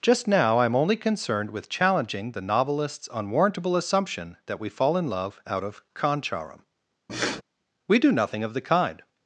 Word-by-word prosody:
Just 245 0 +4
now, 165 - +5
I 125 - +5
am 120 +1 +1
only 155 - +4
concerned 190 - -2
with 105 -2 -9
challenging 125 - +1
the 115 - -8
novelist's 145 +8 -1
unwarrantable 175 - +1
assumption 175 - -1
that - - -6
we 105 - -7
fall 135 - +1
in 180 -4 -1
love 95 -4 -5
out 95 -2 -3
of 100 +1 -9
concharum. 145 -2 -3 1.2
We 205 +5 +7
do 290 +1 +5
nothing 110 - 0
of 110 - -5
the - - -3
kind. - - +1
145 Hz, 170 wpm, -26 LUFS, -, 1.2 s, We